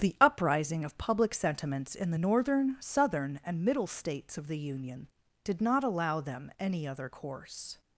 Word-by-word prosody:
The 195 -4 +2
uprising 165 - +5
of 150 - -9
public 225 -1 +2
sentiments 140 -5 -2
in 195 -3 -3
the 165 - 0
Northern, 260 +9 +3
Southern, 145 - +1
and 175 0 -3
Middle 245 -5 +2
States 155 -1 -6
of 155 - -9
the 160 0 -4
Union 135 -3 -8 0.4
did 200 -1 -2
not 260 +4 +4
allow 165 -8 0
them 140 -2 -9
any 185 -5 -2
other 135 -1 -7
course. 135 +1 -10
165 Hz, 165 wpm, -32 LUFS, 145-220 Hz, 0.4 s, uprising